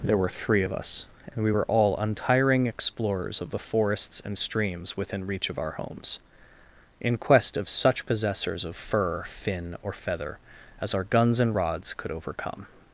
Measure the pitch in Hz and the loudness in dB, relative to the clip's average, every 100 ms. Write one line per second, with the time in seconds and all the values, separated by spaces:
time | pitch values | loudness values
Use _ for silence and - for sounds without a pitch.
0 | - 104 92 - - 104 92 - - - | 2 2 2 -2 2 2 2 -2 -4 -6
1 | - - - - 107 104 - 113 104 87 | -10 -18 -10 -2 2 2 2 4 4 2
2 | 107 104 - 127 135 131 127 - - - | -2 -2 2 4 6 4 2 0 -2 0
3 | 110 95 90 95 85 104 - 113 107 104 | 0 0 -2 -6 -6 -6 0 2 2 0
4 | - - - 101 - 110 104 87 87 - | -2 -4 -2 -2 0 0 -2 -2 -6 -4
5 | 98 98 95 95 - - 80 - - - | -4 -4 -4 -4 -4 -4 -4 -6 -8 -6
6 | - - _ - - - - - - _ | -6 -6 _ -20 -20 -20 -20 -20 -20 _
7 | 120 117 - 131 - - 98 - 131 - | -2 -2 6 6 6 -2 0 4 4 2
8 | - 110 104 98 90 90 82 85 - 110 | -2 0 2 0 -2 -4 -6 -8 -2 0
9 | 92 85 - - - 90 87 - 101 - | 0 -2 -8 -6 -4 -4 -6 -8 -8 -6
10 | - 87 73 - - - - - 104 95 | -6 -4 -6 -10 -18 -20 -20 -6 -2 0
11 | 95 117 117 120 117 104 85 82 - - | 2 4 4 4 2 2 0 -2 -4 -6
12 | - 80 - - - - - - - | -8 -6 -8 -8 -8 -10 -16 -20 -20